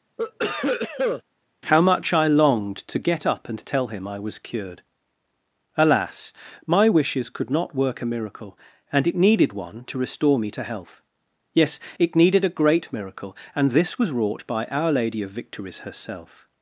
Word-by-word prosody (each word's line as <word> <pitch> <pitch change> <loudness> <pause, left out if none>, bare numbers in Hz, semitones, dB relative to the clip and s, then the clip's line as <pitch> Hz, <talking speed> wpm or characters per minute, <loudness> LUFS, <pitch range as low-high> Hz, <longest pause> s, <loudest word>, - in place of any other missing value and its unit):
How 155 0 +7
much 185 +1 +3
I 155 -2 +4
longed 130 -10 +2
to - - -3
get 170 -3 -1
up - - -1
and 110 -2 -8
tell 135 -3 -1
him 100 -4 -9
I 100 0 -7
was 105 +1 -8
cured! 95 -6 -8 1.0
Alas! - - +2 0.3
my 200 +7 +5
wishes 140 - +1
could - - -6
not 160 -1 -1
work 130 -2 -1
a - - -3
miracle, 110 -4 -7 0.3
and 140 +1 +2
it 170 - +2
needed 195 - +4
one 100 +5 -10
to - - -6
restore 140 +1 +1
me 105 -1 -3
to 130 - -7
health. 105 -6 -10 0.5
Yes, 160 -1 +3 0.2
it 170 0 +2
needed 185 +4 +6
a 185 -2 -1
great 155 +2 +2
miracle, 95 -1 -9 0.2
and 140 -2 +2
this 165 +7 +2
was 235 -10 0
wrought 110 -4 -2
by 115 0 -3
Our 155 +4 -1
Lady 115 -5 -1
of 95 - -9
Victories 100 -4 -10
herself. - - -12
130 Hz, 165 wpm, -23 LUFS, 110-160 Hz, 1.0 s, How